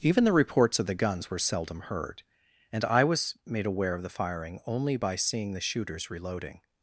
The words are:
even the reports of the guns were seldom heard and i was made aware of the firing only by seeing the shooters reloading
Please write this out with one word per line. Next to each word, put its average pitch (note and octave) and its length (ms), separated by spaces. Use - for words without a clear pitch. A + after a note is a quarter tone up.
even F3 200
the A3 100
reports C3 460
of G2 80
the G2 80
guns F#2 340
were F2+ 100
seldom E2 420
heard - 420
and A2 140
i A#2+ 180
was D#3 420
made G#2+ 220
aware F#2+ 280
of F2+ 80
the F2+ 60
firing F2 560
only C3 320
by F#2+ 200
seeing G#2 360
the F#2 80
shooters E2 480
reloading F2 520